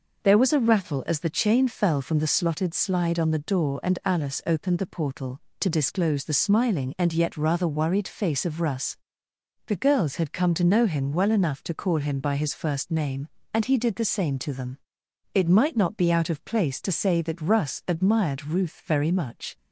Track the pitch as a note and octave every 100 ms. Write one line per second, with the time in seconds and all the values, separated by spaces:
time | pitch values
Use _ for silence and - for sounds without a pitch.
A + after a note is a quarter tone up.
0 | _ _ G3+ G#3 B3+ D4 A3+ G#3+ - C#3
1 | - D#3+ E3 - G#3+ A#3 C4 - F#3 C#3+
2 | - D#3 D3+ - E3+ D#3+ F3+ - - F3+
3 | E3+ E3+ D#3+ D#3 - F#3+ D3 C#3 - F#3
4 | - F3 C#3+ - - D#3+ - F3 F#3 -
5 | D3 - C3 B2+ - _ D3+ D#3 - -
6 | E3+ C#3+ - D3+ - G#3 B3+ E3+ C3 -
7 | F3 D#3+ E3+ - D3 E3+ F3 D3 D#3+ G3
8 | G3 - F#3 C#3 F3 D#3 E3 C3+ - -
9 | _ _ _ _ _ _ - G#3 C#4 C#4
10 | D#3 - D#3+ - F3+ E3+ F3 G#3+ A#3 D3
11 | C3+ D#3 G3+ A3 F3 C3+ - D#3+ F#3 D#3+
12 | C#3+ C#3 C#3+ C#3+ D3+ - D#3 C#3 - D#3+
13 | C#3+ C3+ C#3+ - - A3+ G#3+ C4 A#3 G3
14 | A3+ - D#3+ C3+ - C3 B2+ C3+ _ _
15 | _ _ _ G3 E3+ F#3+ D4 D#4 F3+ -
16 | F3 E3+ E3 D#3 - A3+ D3+ - - -
17 | G3 E3+ E3 D#3+ D#3 A3 D3 - - E3
18 | F#3+ A3+ E3+ C3+ C#3+ E3+ F3 - - D3
19 | D3+ F3+ B2+ - - - _